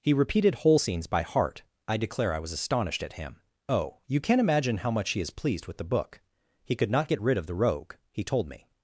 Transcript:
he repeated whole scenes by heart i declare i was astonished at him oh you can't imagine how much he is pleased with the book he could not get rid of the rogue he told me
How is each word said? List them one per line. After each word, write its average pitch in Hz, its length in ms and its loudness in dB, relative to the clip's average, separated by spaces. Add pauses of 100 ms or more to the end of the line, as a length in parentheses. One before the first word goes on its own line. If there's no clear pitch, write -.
he 147 120 2
repeated 143 420 4
whole 156 240 6
scenes 87 280 -2
by 85 160 0
heart - 400 -2 (260)
i 110 100 0
declare 107 360 -2
i 80 60 -2
was 80 140 -8
astonished 101 500 -2
at 71 100 -10
him 71 280 -12 (260)
oh 87 380 -2
you 139 140 -2
can't 247 200 2
imagine 147 380 2
how 120 140 -2
much 110 180 -2
he 104 100 -2
is 82 120 -4
pleased 101 340 -4
with - 120 -12
the 92 60 -8
book 92 380 -4 (420)
he 127 120 -2
could 110 140 0
not 147 200 0
get 120 140 0
rid 117 160 2
of 82 100 -4
the 85 80 -6
rogue 90 380 0 (180)
he 104 120 -6
told 101 260 -2
me - 180 -16 (160)